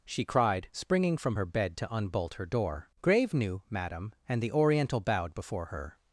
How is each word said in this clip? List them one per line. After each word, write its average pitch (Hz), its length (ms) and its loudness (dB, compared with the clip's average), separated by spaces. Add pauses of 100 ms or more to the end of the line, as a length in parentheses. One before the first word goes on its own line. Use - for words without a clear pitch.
she - 200 -4
cried, 107 480 2
springing 185 440 2
from 113 200 0
her 104 120 0
bed 90 320 -2
to - 180 -6
unbolt 92 400 -2
her 95 120 -6
door. 85 440 -2 (120)
"Grave 214 320 4
new, 95 360 0
madam," 90 440 -6 (140)
and 120 140 0
the 113 100 -2
Oriental 151 480 2
bowed 90 340 0
before 87 320 -6
her. 73 320 -10 (140)